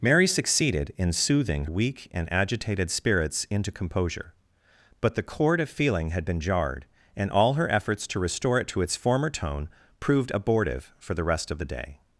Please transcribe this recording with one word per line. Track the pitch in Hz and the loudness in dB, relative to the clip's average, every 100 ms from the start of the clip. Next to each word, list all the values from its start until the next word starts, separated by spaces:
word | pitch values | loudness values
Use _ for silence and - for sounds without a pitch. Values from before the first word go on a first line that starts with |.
Mary | 120 160 | 6 6
succeeded | 185 - - - 160 87 71 - | 4 2 0 2 2 0 -4 0
in | 90 | 0
soothing | 82 - 143 123 73 | 2 2 2 2 -2
weak | 73 87 123 139 - | -2 0 -2 -2 -8
and | 90 80 | -6 -2
agitated | 90 98 117 - 98 87 | 0 0 -2 -4 -2 -2
spirits | - 120 95 78 - - | -2 2 2 2 -4 -4
into | 104 101 | -2 -4
composure; | - 90 95 90 - - _ _ _ _ _ _ _ | -6 -4 0 -2 -4 -14 _ _ _ _ _ _ _
but | 113 | 0
the | - | 0
chord | - - 156 170 | -6 0 2 2
of | 151 | -2
feeling | - 143 90 80 | 0 0 2 0
had | 87 | -2
been | 78 85 | -2 -2
jarred, | 80 92 73 65 - _ _ | 0 0 0 -4 -14 _ _
and | - 98 | -6 0
all | 98 113 | 4 4
her | 143 170 | 4 2
efforts | 104 - 104 - | 0 0 -4 -4
to | 101 | -2
restore | 90 - 131 123 | -2 0 0 0
it | 101 | 0
to | 98 | -2
its | 87 - | -2 0
former | 123 131 151 | 0 2 0
tone | - 78 71 76 - _ _ | -4 -6 -4 -8 -12 _ _
proved | - 139 123 | 2 2 2
abortive | 104 101 113 98 64 - _ | -2 2 2 2 -4 -10 _
for | - | -6
the | 87 | -2
rest | 82 80 - | 0 -2 -2
of | 80 | -6
the | 78 | -6
day. | 62 - 69 _ | -8 -10 -16 _